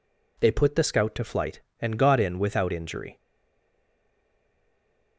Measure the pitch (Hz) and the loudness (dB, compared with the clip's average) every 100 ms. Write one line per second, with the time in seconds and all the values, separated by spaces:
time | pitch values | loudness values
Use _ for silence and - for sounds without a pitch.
0 | _ _ _ _ - - 143 147 151 120 | _ _ _ _ 2 4 2 2 0 0
1 | 107 - - - 78 - _ _ 117 110 | 0 -4 -6 -4 -4 -8 _ _ -6 2
2 | 135 131 95 90 101 107 92 85 82 - | 2 4 0 0 -2 0 -2 -4 -6 -10
3 | - - _ _ _ _ _ _ _ _ | -12 -16 _ _ _ _ _ _ _ _
4 | _ _ _ _ _ _ _ _ _ _ | _ _ _ _ _ _ _ _ _ _
5 | _ | _